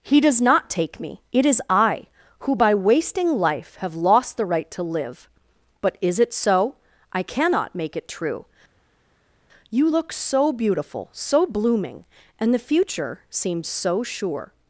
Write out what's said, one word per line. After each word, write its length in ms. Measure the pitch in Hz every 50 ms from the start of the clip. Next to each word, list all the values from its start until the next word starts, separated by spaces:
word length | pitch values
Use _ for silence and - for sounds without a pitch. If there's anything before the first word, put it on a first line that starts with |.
| _
He 160 | - 277 294
does 220 | 254 302 254 226
not 280 | 240 240 285 - - -
take 300 | - 180 165 160 - -
me; 220 | 165 143 - - _ _
it 140 | - 247 262
is 160 | 294 254 - - -
I, 380 | 185 196 220 214 156 - - _ _ _ _ _ _ _
who, 160 | - 269 269
by 180 | 202 233 214 214
wasting 640 | 202 185 202 233 311 330 - - 381 359 339 311
life, 380 | 214 175 156 151 131 - - - -
have 160 | - 180 160
lost 400 | 165 170 180 208 247 254 - -
the 100 | - 214
right 240 | 175 170 165 - _
to 120 | - - 175
live." 460 | 165 165 160 135 120 127 _ - _ _ _ _ _ _ _ _ _ _ _
"But 180 | - 190 - _
is 180 | - 180 175 196
it 140 | 240 233 -
so? 420 | - - 220 190 185 202 277 - _ _ _ _ _ _ _ -
I 100 | 185 185
cannot 520 | - - 240 302 359 339 185 120 - -
make 200 | 180 160 156 -
it 120 | 165 _
true. 380 | - - - 170 151 113 - - _ _ _ _ _ _ _ _ _ _ _ _ _ _ _ _ _ _ _ _ _ - _ _ _
You 180 | 220 240 302
look 260 | 320 302 330 320 220
so 400 | - - - - 269 262 285 311
beautiful, 560 | 269 226 226 208 190 - 143 _ - 113 90 _
so 340 | _ - - - 277 302 359
blooming, 580 | 349 208 208 208 240 240 220 175 127 113 78 - _ _ - _ _ _ _
and 120 | 220 226
the 60 | 247
future 640 | 240 - - 294 330 392 - - - 147 120 - - _ _
seems 400 | - - - 190 175 170 160 -
so 340 | - - - 180 170 208
sure. 500 | 240 - - - 208 180 147 123 - - _ _ _